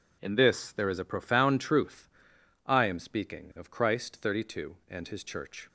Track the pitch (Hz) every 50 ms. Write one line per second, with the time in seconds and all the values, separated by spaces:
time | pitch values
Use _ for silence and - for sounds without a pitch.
0 | _ _ _ _ - 98 101 113 131 120 - - - - - - 104 98 92 87
1 | 90 - - 95 - - 120 123 135 139 139 127 - - 156 143 92 - - -
2 | - _ _ _ _ _ _ _ _ _ _ _ _ - 135 131 117 101 87 85
3 | - - - 110 95 - 87 78 78 78 - - 82 - - - 120 110 110 123
4 | - - - - - 107 98 107 110 - - 90 76 71 - _ _ _ - 90
5 | 85 - 107 98 - - - 90 69 - - - - -